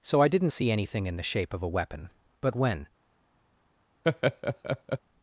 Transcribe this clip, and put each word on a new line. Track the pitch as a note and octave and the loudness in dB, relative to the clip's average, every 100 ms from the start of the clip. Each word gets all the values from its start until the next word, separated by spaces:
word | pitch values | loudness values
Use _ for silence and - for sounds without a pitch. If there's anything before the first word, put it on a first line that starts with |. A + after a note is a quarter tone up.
So | - D3 | 2 4
I | C#3+ | 6
didn't | F3+ F3 | 4 2
see | - A#2+ | 2 2
anything | G#2+ G2 A2 F#2+ | 0 0 -2 -4
in | F2 | -4
the | |
shape | - A2+ F2 | -2 -2 -2
of | F#2 | -4
a | F2 | -2
weapon. | F2+ E2 D#2+ E2+ _ _ _ | -2 -4 -8 -14 _ _ _
But | C3+ | -4
when | B2 C3 E2 D2 _ _ _ _ _ _ _ _ _ _ _ E3 - C#3 - - - - C#3 - - _ _ | 0 -2 -2 -10 _ _ _ _ _ _ _ _ _ _ _ -2 2 -2 0 -8 -6 -6 -6 -6 -8 _ _